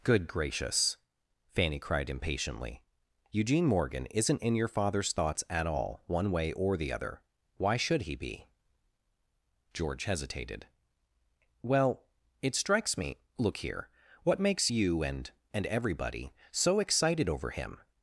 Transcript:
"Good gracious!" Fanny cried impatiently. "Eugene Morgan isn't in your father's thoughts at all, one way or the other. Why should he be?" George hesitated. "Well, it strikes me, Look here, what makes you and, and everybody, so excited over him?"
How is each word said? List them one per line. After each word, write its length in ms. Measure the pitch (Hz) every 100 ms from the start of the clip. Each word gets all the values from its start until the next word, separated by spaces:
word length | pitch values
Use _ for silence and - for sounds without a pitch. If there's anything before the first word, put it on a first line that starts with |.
"Good 240 | - 113 82
gracious!" 680 | 87 73 - 62 - - - _ _ _ _
Fanny 320 | _ - 85 71
cried 320 | - 73 69
impatiently. 720 | 65 78 69 - 57 60 58 _ _ _ _ _
"Eugene 340 | 104 110 151 170
Morgan 400 | 92 67 64 64
isn't 360 | 107 110 143
in 140 | 117 117
your 120 | 113
father's 440 | - 101 101 98
thoughts 320 | - 80 73 -
at 160 | 85 82
all, 340 | 73 50 - -
one 260 | 87 101
way 220 | 85 80
or 240 | - 95 92
the 120 | 71
other. 320 | 58 - - _ _ _ _
Why 180 | 98 123
should 280 | - 165
he 120 | 101 67
be?" 320 | 62 52 - _ _ _ _ _ _ _ _ _ _ _ _
George 320 | - 80 65 -
hesitated. 640 | 90 69 67 62 52 - _ _ _ _ _ _ _ _ _
"Well, 440 | 113 135 135 - _ _ _ _
it 140 | 131 -
strikes 400 | - 208 220 -
me, 220 | 71 - _ -
Look 200 | 107 -
here, 300 | - - - _ - -
what 140 | 170 180
makes 340 | 202 196 151
you 340 | 117 95 82
and, 260 | 73 69 - _ _
and 120 | 104 -
everybody, 680 | 113 117 82 - 58 64 _ -
so 260 | - 175 208
excited 500 | 196 - 160 165 90
over 220 | 71 62
him?" 300 | - 55 50 _ _